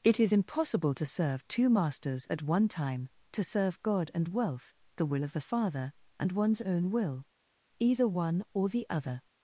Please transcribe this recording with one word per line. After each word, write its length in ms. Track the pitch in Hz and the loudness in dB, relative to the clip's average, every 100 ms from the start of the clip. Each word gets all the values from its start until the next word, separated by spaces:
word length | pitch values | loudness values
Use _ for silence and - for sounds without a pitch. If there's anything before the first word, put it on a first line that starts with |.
It 160 | 226 226 | 4 4
is 140 | 214 | 4
impossible 640 | 208 - 302 320 185 151 | 4 2 -2 -2 0 0
to 100 | 135 | 0
serve 420 | 147 - 156 135 _ | -2 0 -2 -2 _
two 180 | - 254 | 0 4
masters 580 | 220 160 - 139 131 - | 4 2 -2 -4 -4 -4
at 120 | 165 | -4
one 280 | 147 175 220 | 0 2 2
time; 400 | - 139 131 127 _ _ | 0 -2 -4 -8 _ _
to 120 | - | -4
serve 380 | 190 208 190 175 | -2 0 0 -2
God 280 | 220 202 160 | -2 0 0
and 160 | 175 170 | -2 -2
Wealth, 440 | 202 214 127 - _ - - | -2 -2 -4 -10 _ -20 -4
the 80 | |
will 200 | 151 139 | -2 0
of 100 | 143 | -2
the 80 | 147 | -4
Father, 500 | - 233 208 139 131 - - - | -4 -2 -2 -2 -8 -10 -20 -4
and 140 | 190 | -2
one's 300 | 185 214 220 | 0 2 0
own 280 | 202 175 180 | 0 0 0
will. 360 | 233 185 131 - _ _ _ _ _ | 0 -2 -4 -10 _ _ _ _ _
Either 280 | 240 254 240 | 2 4 2
one 380 | 180 165 170 - | 2 0 0 -2
or 160 | 196 196 | -2 0
the 160 | 240 - | -2 -2
other." 360 | 160 135 123 _ _ | -4 -4 -8 _ _